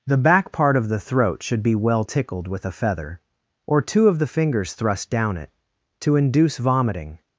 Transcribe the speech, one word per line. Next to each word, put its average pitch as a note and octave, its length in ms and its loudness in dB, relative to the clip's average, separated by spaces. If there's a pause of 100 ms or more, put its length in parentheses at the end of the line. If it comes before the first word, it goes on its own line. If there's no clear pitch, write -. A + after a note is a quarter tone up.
The C3+ 120 2
back E3+ 340 4
part C#3+ 240 2
of A2+ 140 0
the G#2+ 100 0
throat A2+ 420 0
should A2+ 220 -4
be A2+ 120 2
well A2+ 280 0
tickled G2 460 -4
with F#2+ 180 -6
a F#2+ 60 -4
feather, E2+ 480 -4 (480)
or D3 140 2
two A3 260 2
of F3 100 4
the D3+ 80 0
fingers B2+ 480 -2
thrust G#2+ 360 -2
down A2 280 -2
it, D2+ 120 -12 (500)
to D3 160 0
induce C#3+ 420 2
vomiting. A2 600 -2 (180)